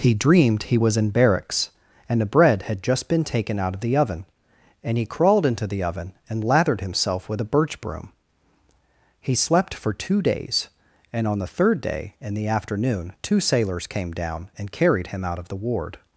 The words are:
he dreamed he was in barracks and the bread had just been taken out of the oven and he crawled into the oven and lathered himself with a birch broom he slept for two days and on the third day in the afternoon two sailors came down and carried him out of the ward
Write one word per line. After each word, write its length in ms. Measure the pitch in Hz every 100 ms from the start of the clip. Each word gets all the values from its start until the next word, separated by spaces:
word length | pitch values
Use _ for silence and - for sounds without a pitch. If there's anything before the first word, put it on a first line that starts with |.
he 140 | 127
dreamed 480 | 110 135 180 127 107
he 160 | - 120
was 180 | 113 107
in 140 | 107
barracks 600 | 110 123 92 - - - _ _ _ -
and 140 | 117
the 120 | 107
bread 280 | 139 165 101
had 200 | - 101
just 280 | - 127 -
been 160 | 165 151
taken 340 | 120 107 104
out 140 | 92
of 80 | 95
the 160 | 117 139
oven 260 | 131 85 95 _ _ _ _ _
and 160 | 117 120
he 80 | 113
crawled 400 | - 175 208
into 220 | 151 113 104
the 160 | 98
oven 300 | 87 87 92 - _
and 120 | 113
lathered 380 | 110 143 170 113
himself 480 | 98 87 104 92 -
with 140 | 104
a 100 | 104
birch 300 | 143 156 -
broom 320 | 92 80 107 _ _ _ _ _ _ _ _ _ _ _
he 160 | -
slept 400 | 123 - 170 190
for 200 | - 113
two 280 | - - 202
days 460 | 156 - - - - _ _ _ _
and 140 | 117 110
on 140 | 101
the 80 | 92
third 340 | - 202 185
day 320 | - 76 82 _
in 140 | 117 104
the 100 | 107
afternoon 680 | 110 - 101 127 104 85 -
two 160 | - 208
sailors 480 | - 127 101 87 -
came 240 | - 90
down 400 | 85 82 80 92 -
and 140 | 101
carried 380 | - 175 107 87
him 160 | 95
out 160 | 90 87
of 80 | 87
the 80 | 95
ward 420 | 113 110 80 87 _